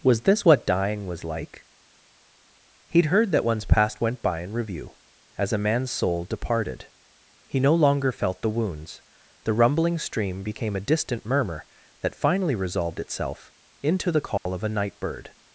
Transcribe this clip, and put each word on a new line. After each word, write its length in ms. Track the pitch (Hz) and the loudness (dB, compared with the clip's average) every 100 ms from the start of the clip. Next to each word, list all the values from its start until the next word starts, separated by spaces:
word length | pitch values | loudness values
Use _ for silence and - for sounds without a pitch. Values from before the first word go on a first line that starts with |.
Was 180 | 131 117 | 4 4
this 260 | - 208 175 | 4 4 6
what 200 | 139 - | 4 4
dying 420 | 95 101 107 98 | 0 0 -4 -6
was 180 | 85 80 | -6 -6
like? 400 | 80 76 - _ _ _ _ _ _ _ _ _ _ _ _ _ | -8 -8 -16 _ _ _ _ _ _ _ _ _ _ _ _ _
He'd 240 | 165 156 | 2 4
heard 200 | 190 220 | 2 2
that 120 | 156 | 0
one's 220 | 117 110 - | 0 -2 4
past 340 | 113 107 - | 4 4 0
went 220 | 113 123 | -2 0
by 200 | 95 82 | -2 -2
in 120 | 90 | -6
review 420 | 113 107 82 65 - _ _ _ - | -6 -6 -8 -10 -16 _ _ _ -6
as 140 | 101 | -2
a 60 | 107 | 0
man's 340 | 104 117 131 | 0 0 -2
soul 320 | - 98 85 | -2 0 0
departed. 640 | 87 107 - 117 107 64 - _ _ _ _ _ _ | -2 -6 0 0 -2 -8 -14 _ _ _ _ _ _
He 120 | 135 | 2
no 160 | 135 | 2
longer 380 | 170 147 143 135 | 4 4 4 0
felt 300 | - 98 95 | 0 -2 0
the 80 | 110 | -2
wounds. 520 | 110 107 78 78 - _ _ _ _ | 0 -2 -4 -10 -16 _ _ _ _
The 120 | - | -2
rumbling 440 | 110 120 151 165 170 | 4 4 4 0 -2
stream 460 | - - 101 92 | -4 -4 -4 -4
became 320 | 101 107 110 98 | -8 -6 -4 -4
a 40 | |
distant 460 | 101 156 - 76 - | 0 -2 0 -6 -2
murmur 400 | 139 107 78 - - _ _ | -2 0 -6 -10 -20 _ _
that 120 | 92 | -6
finally 400 | - 143 190 180 | 0 0 0 0
resolved 460 | 107 92 92 85 82 | -2 -2 -2 -2 -4
itself 520 | - - 71 69 - _ _ _ | -10 -6 -6 -6 -14 _ _ _
into 300 | 143 185 180 | -2 0 0
the 80 | 160 | -2
call 340 | - 104 92 | -2 -4 -4
of 100 | 92 | -4
a 60 | 104 | -2
night 320 | 107 101 - | -2 -4 -4
bird. 300 | 90 65 55 _ _ | -8 -6 -14 _ _